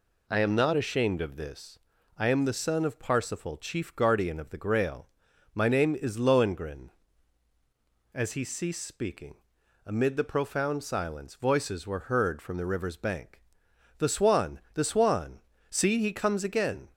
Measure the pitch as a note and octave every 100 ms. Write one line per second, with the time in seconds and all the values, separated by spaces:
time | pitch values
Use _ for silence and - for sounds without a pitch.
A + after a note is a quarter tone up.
0 | _ _ _ G#2+ G#2+ G#2+ C#3 D#3+ B2+ C#3
1 | A2+ F2+ D#2 C#2 D2 - - - _ _
2 | _ - A2 C3+ C3+ B2 - D#3+ D#3 -
3 | - B2 - - F2+ D#2 - E3+ E3 -
4 | A#2 A2 F2 D#2 D2+ - G2 A2 F2+ C2+
5 | - _ _ _ _ - A2 C3 D#3 C#3+
6 | B2+ G#2+ B2+ C3 G#2+ F2 D#2 C#2 C2 _
7 | _ _ _ _ _ _ _ _ _ _
8 | _ C#3 A2+ C#3 B2 - F3 - - -
9 | G#2 - C#2+ - _ _ _ _ - G#2+
10 | C3 C3+ C#3+ C#3+ C#3 C#3 C#3+ D3 - A2
11 | E2+ D2+ C#2+ - B2+ C#3+ - F2+ G2 F#2+
12 | - B2+ G2 D2+ - F2+ F2+ F#2+ F2+ E2
13 | G#2+ F2+ - - _ _ _ _ _ _
14 | D3+ - G#3 F#3 E2 C#2+ _ - D3+ G#3
15 | A3+ A#2 C#2 B1+ _ _ _ - F#3+ A3+
16 | G#3+ G3 G#3 G3+ G3 A3 F3+ G#2 B2+